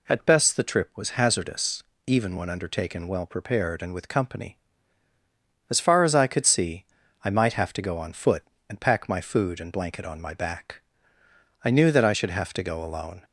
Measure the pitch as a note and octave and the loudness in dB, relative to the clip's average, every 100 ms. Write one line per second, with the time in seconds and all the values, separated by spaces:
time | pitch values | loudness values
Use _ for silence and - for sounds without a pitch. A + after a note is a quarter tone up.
0 | - C#3 - D#3+ - - - G#2+ - - | -2 0 4 6 4 0 -2 -2 -2 -6
1 | - - A#2+ - - - - - _ _ | -6 2 2 2 -4 -6 -6 -6 _ _
2 | - B2+ G2+ F2 F2 F2+ F#2 - F#2 E2+ | 0 0 0 -6 -6 -6 -6 -4 -4 -6
3 | E2+ F#2+ F2 F#2 - B2 E2+ E2 F2 F2+ | -6 -6 -4 -8 -2 -2 0 -4 -6 -8
4 | - C#3 C3 - - - _ _ _ _ | -4 -2 -2 -8 -12 -16 _ _ _ _
5 | _ _ _ _ _ _ _ - - F3 | _ _ _ _ _ _ _ 0 4 4
6 | E3+ D3 C3 D3+ - - E2+ E2+ _ _ | 6 4 4 2 2 2 0 -6 _ _
7 | _ _ G2+ G#2 A2+ - F#2 - G2 E2+ | _ _ 0 4 4 2 -2 -2 -4 -6
8 | E2 - - E2+ _ _ _ G#2+ - A2 | -8 0 2 2 _ _ _ -2 0 0
9 | - F#2 - A#2+ F#2+ E2+ E2+ F#2+ F2 - | 0 -4 0 0 0 -4 -8 -6 -6 -8
10 | E2 D#2 E2 D#2+ E2+ F2 - - _ _ | -10 -10 -12 -6 -6 -6 -14 -20 _ _
11 | _ _ _ _ _ _ A#2+ C3 D#3+ D3 | _ _ _ _ _ _ 2 4 6 6
12 | A2 G#2 G2+ F#2 F2+ - F#2 E2 D#2+ D#2+ | 4 2 -2 -4 -4 -6 -6 -6 -6 -8
13 | D#2+ F#2 _ | -10 -14 _